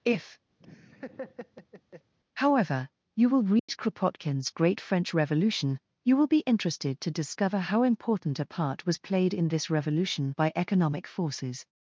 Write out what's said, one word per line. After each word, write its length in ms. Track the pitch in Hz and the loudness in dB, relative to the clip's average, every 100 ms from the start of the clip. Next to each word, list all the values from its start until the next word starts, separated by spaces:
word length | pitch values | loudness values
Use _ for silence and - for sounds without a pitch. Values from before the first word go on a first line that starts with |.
If, 340 | 240 180 - - _ _ - - - - 262 - 262 - - - _ 202 _ 180 _ _ _ | 0 -2 -4 -20 _ _ -20 -20 -20 -16 -16 -12 -14 -14 -18 -20 _ -20 _ -20 _ _ _
however, 560 | - 277 277 180 131 135 _ _ - | 0 2 4 2 -2 -4 _ _ 2
you 140 | 240 | 4
will 140 | 262 | 4
read 340 | 196 214 - - | 4 2 0 -6
Kropotkin's 720 | 220 - 185 - 151 135 131 | -6 0 -2 -2 -4 -4 -4
"Great 300 | - 165 208 | 0 2 2
French 340 | - 185 175 | -2 -2 0
Revolution," 640 | 165 147 151 214 - 139 135 _ _ | 0 2 2 2 0 -2 -4 _ _
you 140 | 247 262 | 2 4
will 100 | 294 | 4
be 160 | 311 | 2
interested 560 | 277 226 175 - 139 131 | 2 0 0 -2 -4 -4
to 100 | 175 | -4
discover 500 | 151 151 - 196 196 | -4 -6 -2 -2 0
how 240 | 170 214 | 0 2
important 560 | 254 226 - 214 156 135 | 2 0 0 0 0 -4
a 60 | 143 | -4
part 400 | - 147 131 - | -2 -2 -2 -4
was 120 | 165 | -4
played 340 | - 190 185 | -2 0 2
in 160 | 180 165 | 2 0
this 220 | 160 - | -2 0
revolution 640 | 156 147 151 185 - 139 139 | -2 0 -2 -2 -2 -4 0
by 140 | 156 170 | 0 0
economic 500 | 180 190 160 143 - | 0 2 2 -2 -8
forces. 600 | - 165 - 131 127 - _ | -6 -6 -4 -8 -8 -16 _